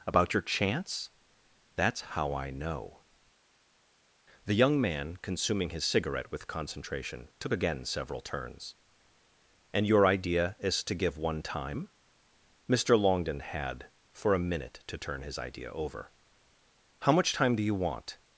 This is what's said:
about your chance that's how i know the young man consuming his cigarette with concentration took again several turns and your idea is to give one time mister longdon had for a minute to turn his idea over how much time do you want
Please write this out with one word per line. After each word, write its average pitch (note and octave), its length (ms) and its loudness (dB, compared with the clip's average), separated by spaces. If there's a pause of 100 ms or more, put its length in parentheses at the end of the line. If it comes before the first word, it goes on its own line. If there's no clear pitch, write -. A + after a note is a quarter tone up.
about F2+ 260 4
your G2 80 2
chance - 720 -2 (640)
that's G2 260 0
how D2 320 -4
i C#2 160 -4
know C2+ 520 -8 (1400)
the G#2 100 2
young C#3 260 6
man D#2+ 400 -2
consuming F#2+ 480 -2
his D#2+ 160 -4
cigarette C#2+ 460 0
with - 160 -8
concentration C#2+ 840 -8 (100)
took C3 140 -4
again E2+ 340 -2
several C2+ 360 -6
turns B1+ 540 -10 (1000)
and G2+ 120 2
your G2+ 220 8
idea F2+ 540 2
is F#2+ 240 -2
to G#2 100 -2
give E2 220 0
one D#2 260 -2
time D2+ 460 -6 (760)
mister B2 300 4
longdon F2+ 460 2
had C2+ 480 -6 (240)
for G#2+ 200 2
a F2+ 140 2
minute D#2 400 -4
to - 100 -8
turn C#2+ 260 -6
his D2 140 -8
idea B1+ 360 -8
over - 400 -6 (880)
how C#3 100 6
much E3+ 220 6
time B2 240 4
do G#2+ 60 0
you G#2 120 2
want E2+ 440 -4 (180)